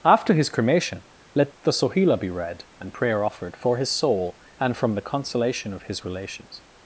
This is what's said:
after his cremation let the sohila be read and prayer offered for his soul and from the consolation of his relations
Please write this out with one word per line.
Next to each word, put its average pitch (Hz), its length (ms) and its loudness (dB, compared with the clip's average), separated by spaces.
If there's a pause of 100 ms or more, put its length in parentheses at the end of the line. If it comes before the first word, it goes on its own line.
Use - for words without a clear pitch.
after 208 300 6
his 151 160 4
cremation 123 540 0 (300)
let 143 300 2
the 156 80 4
sohila 151 480 2
be 95 100 -4
read 87 360 -8 (140)
and 95 140 -12
prayer 110 300 0
offered 92 320 -6
for 123 220 0
his 131 140 -4
soul 98 480 0 (200)
and 127 160 0
from 113 200 0
the 101 60 -2
consolation 123 720 -4
of 90 100 -12
his - 200 -8
relations - 600 -10 (220)